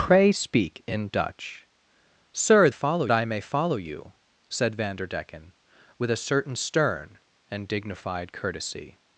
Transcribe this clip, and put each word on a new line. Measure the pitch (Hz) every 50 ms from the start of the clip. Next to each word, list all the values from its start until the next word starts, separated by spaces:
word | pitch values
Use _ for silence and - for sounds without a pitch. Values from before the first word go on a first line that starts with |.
| -
Pray | - 175 190 196 202
speak | 202 - - - - 120 92 80 _ - _
in | - 113 107 104 98
Dutch, | - 101 80 82 - - - - - - _ _ _ _ _ _ _ _ _ _ _ _ _ _ _
sir, | - - - 220 208 185 143
follow | - - - 143 165 175 147 107
I | 117 113 113
may | 113 113 104
follow | - - - 139 160 175 151
you," | 104 87 78 76 - - - _ _ _ _ _ _ _
said | _ - - 123 113 107
Vanderdecken, | 104 110 101 98 92 95 87 - 80 76 - - 78 80 87 _ _ _ _ _ _ - _ _
with | _ 123 117
a | 117
certain | 110 - - 139 139 139 147 127
stern | - - - - 160 151 127 92 73 73 - - _ _ _ _ _ _ _
and | 104 104 101
dignified | 95 107 104 95 104 92 - - 98 90 90 90 87
courtesy. | - - - 98 85 78 - - - - 78 73 _ _ _ _ _